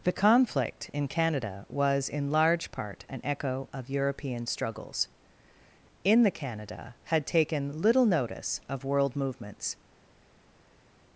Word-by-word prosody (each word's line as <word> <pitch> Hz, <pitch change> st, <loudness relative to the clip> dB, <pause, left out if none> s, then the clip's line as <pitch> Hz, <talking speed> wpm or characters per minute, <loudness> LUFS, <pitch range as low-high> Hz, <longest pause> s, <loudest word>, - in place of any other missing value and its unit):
The 180 Hz, -, +3 dB
conflict 210 Hz, -, +3 dB
in 145 Hz, -1 st, 0 dB
Canada 135 Hz, -, -1 dB
was 140 Hz, -1 st, +1 dB
in 140 Hz, 0 st, -2 dB
large 160 Hz, +2 st, +3 dB
part 105 Hz, -2 st, -8 dB
an 135 Hz, -, -8 dB
echo 135 Hz, -2 st, -3 dB
of 130 Hz, -2 st, -8 dB
European 140 Hz, -3 st, -2 dB
struggles. -, -, -2 dB, 1.0 s
In 220 Hz, +6 st, +7 dB
the 205 Hz, -, +5 dB
Canada 115 Hz, -, -8 dB
had 160 Hz, -3 st, 0 dB
taken 155 Hz, -2 st, 0 dB
little 235 Hz, +3 st, +6 dB
notice 145 Hz, -, 0 dB
of 135 Hz, -1 st, -5 dB
world 140 Hz, -1 st, +1 dB
movements. 130 Hz, -7 st, -4 dB
140 Hz, 125 wpm, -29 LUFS, 130-165 Hz, 1.0 s, In